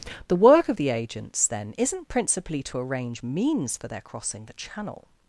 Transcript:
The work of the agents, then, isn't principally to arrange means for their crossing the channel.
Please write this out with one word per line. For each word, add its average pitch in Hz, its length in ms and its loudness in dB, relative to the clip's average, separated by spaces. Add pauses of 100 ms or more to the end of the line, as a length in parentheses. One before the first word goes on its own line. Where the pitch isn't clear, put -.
(260)
The 180 80 2
work 269 340 10
of 233 80 -2
the 143 140 0
agents, 113 560 -2
then, 104 300 -4
isn't 302 320 -2
principally 180 560 -2
to - 140 -6
arrange 127 440 -4
means 170 540 0
for - 120 -12
their 113 120 -8
crossing 110 460 -10
the 113 80 -20
channel. - 540 -10 (200)